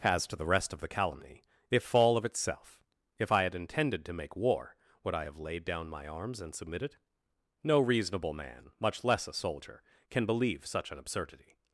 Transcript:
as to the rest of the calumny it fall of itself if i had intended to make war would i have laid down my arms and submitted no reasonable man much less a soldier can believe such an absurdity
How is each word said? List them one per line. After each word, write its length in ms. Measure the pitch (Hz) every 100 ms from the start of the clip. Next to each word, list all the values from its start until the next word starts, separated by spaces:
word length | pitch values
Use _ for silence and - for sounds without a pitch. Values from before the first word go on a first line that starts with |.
as 220 | 107 90 -
to 80 |
the 100 | 80
rest 280 | 80 92 -
of 60 | 76
the 80 | 80
calumny 560 | - 92 69 - - _ _ _
it 140 | 123
fall 340 | - 123 117 117
of 80 |
itself 580 | 113 - - - - - _ _ _ _
if 120 | 110
i 120 | 101
had 100 | 92
intended 500 | 90 87 - 151 90
to 80 | 78
make 220 | 85 -
war 400 | - 120 78 64 - _ _
would 100 | 101
i 120 | 85
have 140 | 76 76
laid 260 | 78 85
down 260 | 82 85 80
my 180 | 78 73
arms 320 | 80 107 117
and 160 | 82 -
submitted 400 | 80 87 143 - _ _ _ _ _ _
no 180 | 151 147
reasonable 520 | 123 120 92 95 82
man 400 | 76 69 62 - _
much 240 | 110 -
less 240 | 123 110 -
a 60 |
soldier 480 | - 90 73 - - _ _ _
can 160 | 131 107
believe 400 | 117 123 73 -
such 240 | 95 -
an 80 | 69
absurdity 600 | - 101 80 69 - _ _